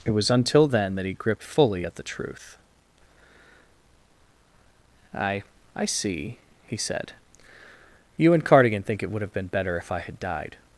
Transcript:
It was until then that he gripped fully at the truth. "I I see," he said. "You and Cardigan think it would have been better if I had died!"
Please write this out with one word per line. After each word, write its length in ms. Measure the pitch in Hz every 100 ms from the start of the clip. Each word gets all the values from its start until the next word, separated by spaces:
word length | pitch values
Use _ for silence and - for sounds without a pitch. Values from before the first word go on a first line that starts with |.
It 60 | -
was 180 | 107 101
until 380 | 123 120 147 151
then 280 | 120 98
that 100 | 95
he 80 | 92
gripped 300 | 95 113 104
fully 440 | - - 135 92
at 120 | 87 -
the 60 |
truth. 520 | - - - - - - _ _ _ _ _ _ - - - - _ _ _ _ _ _ _ _ _ _ _ _ _ _ _
"I 280 | - 101 101 - _ -
I 120 | - -
see," 520 | - 104 82 101 120 _ _
he 120 | - 117
said. 360 | - - - - _ - - - - - - - _ -
"You 160 | 160
and 120 | 170
Cardigan 380 | 147 143 120 107
think 200 | 98 104
it 80 | 95
would 120 | 107
have 100 | 101
been 140 | 101 92
better 300 | 98 92 87
if 140 | -
I 100 | 87
had 200 | - 87
died!" 360 | 92 78 - - _